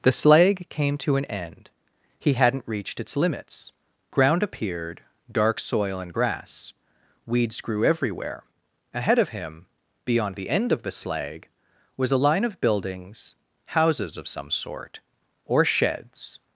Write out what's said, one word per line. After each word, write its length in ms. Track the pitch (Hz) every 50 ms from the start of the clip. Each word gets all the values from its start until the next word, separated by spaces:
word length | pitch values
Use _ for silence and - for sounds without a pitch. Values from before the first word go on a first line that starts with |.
| -
The 80 | 131
slag 560 | 127 - - 151 151 160 175 196 202 185 180 _
came 280 | - - 147 143 143 143
to 160 | - 151 139
an 100 | 135 139
end. 440 | - 110 98 87 82 - - - - _ _ _ _ _ _ _ _ _ _
He 140 | - - 135
hadn't 300 | 117 131 123 123 135 -
reached 340 | - 110 104 98 - - -
its 160 | 110 - -
limits. 560 | 139 160 180 131 82 - _ - - - - _ _ _ _ _ _ _ _
Ground 320 | - 135 131 135 156 180
appeared, 600 | 208 190 - - 117 95 87 85 82 82 87 - _ _ _ _ _ -
dark 300 | 107 110 107 110 110 -
soil 400 | - - - 110 101 98 95 92
and 140 | 90 87
grass. 640 | 90 113 123 117 85 - - - - - - - - _ _ _ _ _ _ _ _ _ _
Weeds 360 | 117 117 123 120 110 - -
grew 220 | - - 107 104 110
everywhere. 600 | 139 165 - - 110 90 85 - 73 - - _ _ _ _ _ _ _ _ _ _ -
Ahead 240 | 123 117 156 240
of 120 | 247 196 -
him, 360 | - 104 87 78 78 80 90 _ _ _ _ _ _ _ _
beyond 300 | - 117 117 110 98 92
the 140 | 98 92 -
end 220 | 127 185 240 247
of 120 | 170 113 -
the 80 | 95
slag, 580 | - - - 95 80 78 73 73 78 82 - _ _ _ _ _ _ _ _ _ _
was 140 | - 131 120
a 60 | 135
line 280 | 127 139 143 156 190 226
of 160 | 233 190 _
buildings, 720 | - 117 107 101 87 95 92 92 90 95 107 - - - - _ _ _ _ _ _
houses 500 | - - 165 160 165 156 - 101 82 82
of 100 | 85 76
some 240 | - - 73 71 73
sort. 480 | - - - 85 78 67 - - - - _ _ _ _ _ _ _ _ _
Or 200 | - 120 143 160
sheds. 760 | - - - 123 92 78 - - - _ - - - - - _ _ _